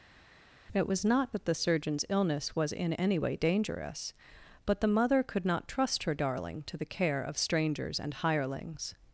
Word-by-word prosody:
It 195 -3 +2
was 195 +1 0
not 245 +3 +4
that 210 -4 -6
the 165 - +3
surgeon's 155 -2 +1
illness 175 -8 +1
was 155 -2 0
in 165 -2 -1
any 180 +2 +2
way - - -1
dangerous, 190 +7 -1 0.5
but 205 - +1
the 215 - +4
mother 240 +6 +5
could 200 -7 -3
not 175 -2 0
trust 265 -1 +1
her 160 -5 0
darling 140 +2 -3
to 170 - -8
the 155 - -5
care 155 -4 0
of 140 - -7
strangers 155 -4 +1
and 145 -1 -6
hirelings. 150 0 -2
170 Hz, 175 wpm, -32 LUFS, 150-200 Hz, 0.5 s, mother